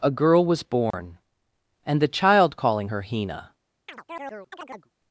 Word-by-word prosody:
A - - +3
girl 160 +6 +3
was 170 -2 -1
born, 95 - -5 0.7
and 150 0 -2
the 150 - +3
child, 180 +2 +3
calling 105 -2 -2
her 100 0 -7
Hina. 100 -1 -9
135 Hz, 120 wpm, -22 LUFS, 105-165 Hz, 0.7 s, A